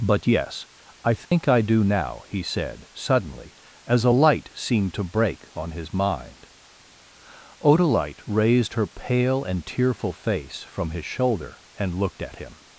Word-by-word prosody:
"But 105 0 +2
yes - - +1 0.4
I 115 - +3
think 170 +8 -1
I 125 -4 +6
do 110 0 +3
now," 100 -2 0
he 100 - -4
said, 85 - -5
suddenly, - - -2 0.3
as 120 -1 +3
a 125 - +5
light 140 +5 +5
seemed 100 -8 0
to 100 - -3
break 105 +1 -1
on 80 +1 -7
his 80 0 -9
mind. 95 -9 -3 1.2
Odalite 145 - +4
raised 110 +2 +3
her 110 -3 0
pale 125 +2 0
and 90 -3 -4
tearful 125 -3 -1
face - - -4
from 80 -2 -6
his 85 -2 -6
shoulder 115 - -2 0.2
and 95 -4 -2
looked 95 +1 -3
at - - -9
him. - - -15
110 Hz, 155 wpm, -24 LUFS, 90-125 Hz, 1.2 s, I